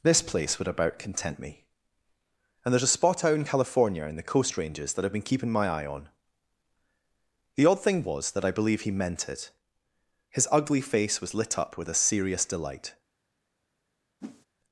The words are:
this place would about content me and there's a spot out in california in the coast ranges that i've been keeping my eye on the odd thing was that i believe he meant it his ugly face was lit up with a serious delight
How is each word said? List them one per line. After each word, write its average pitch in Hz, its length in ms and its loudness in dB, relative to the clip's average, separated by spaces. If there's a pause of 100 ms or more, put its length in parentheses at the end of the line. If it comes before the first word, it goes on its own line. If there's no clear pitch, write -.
this 165 200 6
place 80 340 -2
would - 100 -4
about 82 300 0
content 85 400 -6
me - 280 -14 (1000)
and 123 80 2
there's 123 180 4
a - 60 2
spot 175 260 2
out 156 120 4
in 151 100 -2
california 117 600 0
in 78 100 -6
the 80 80 -8
coast - 340 2
ranges 76 360 -6
that 92 120 -2
i've 98 80 -2
been 104 100 -4
keeping 127 280 -2
my 104 160 2
eye 78 200 -2
on 71 220 -10 (1500)
the 135 80 6
odd 190 160 6
thing 185 240 0
was 73 260 -4
that - 140 -2
i 95 80 2
believe 107 300 2
he 107 100 -2
meant 90 360 -4
it - 220 -12 (800)
his - 220 0
ugly 147 280 2
face 107 400 0
was 92 140 -8
lit 107 240 -2
up - 180 -6
with 82 120 -8
a 82 60 -6
serious 95 500 0
delight 76 500 -8 (1800)